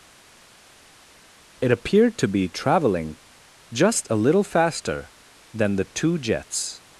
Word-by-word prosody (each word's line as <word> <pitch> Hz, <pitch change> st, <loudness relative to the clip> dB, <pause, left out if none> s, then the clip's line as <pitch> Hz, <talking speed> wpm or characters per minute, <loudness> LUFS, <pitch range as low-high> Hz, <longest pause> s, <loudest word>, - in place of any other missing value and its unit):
It -, -, +1 dB
appeared 220 Hz, +3 st, +3 dB
to -, -, +1 dB
be 95 Hz, -2 st, -1 dB
traveling 80 Hz, -1 st, 0 dB, 0.5 s
just 190 Hz, -, +2 dB
a 110 Hz, -, +1 dB
little 150 Hz, -, +3 dB
faster 165 Hz, -, -1 dB, 0.4 s
than 105 Hz, -3 st, 0 dB
the 95 Hz, -, -2 dB
two 165 Hz, +2 st, -1 dB
jets. 120 Hz, -8 st, -4 dB
115 Hz, 110 wpm, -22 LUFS, -, 0.5 s, appeared